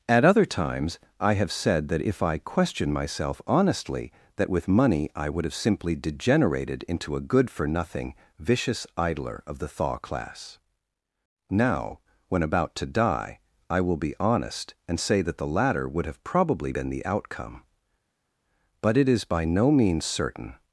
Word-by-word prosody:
At 120 +4 +7
other 195 +3 +8
times 75 - -3 0.2
I 100 +2 +4
have 105 0 0
said 75 -2 +1
that - - 0
if - - -2
I - - +1
question 175 - 0
myself 70 0 -3
honestly 60 -2 +1 0.2
that - - 0
with - - -1
money 75 +1 +4
I 75 -1 -4
would 85 +3 -3
have 80 - -4
simply 95 -5 0
degenerated 70 -2 +1
into 85 -3 -4
a 70 - -4
good 125 - +3
for 75 - -4
nothing 75 -5 -4 0.2
vicious 120 +1 0
idler 80 -6 -3
of 75 -2 -11
the - - -5
Thaw - - -3
class. - - -10 0.9
Now, - - +1 0.3
when 90 -3 +1
about 75 - 0
to - - -4
die, 70 - 0 0.3
I 90 +2 +2
will 90 -2 0
be 75 -4 -4
honest - - -1
and 85 -1 -2
say 105 -4 +3
that 85 -2 -4
the 70 - -4
latter 70 -2 +1
would 85 +6 -3
have 80 - -11
probably 140 - +1
been 65 0 -4
the 65 0 -6
outcome, - - -5 1.2
but 110 +5 +3
it 140 -1 +6
is 115 -7 +4
by 85 -2 -1
no 100 - +4
means 100 - +4
certain. - - -3
85 Hz, 170 wpm, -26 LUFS, 70-105 Hz, 1.2 s, other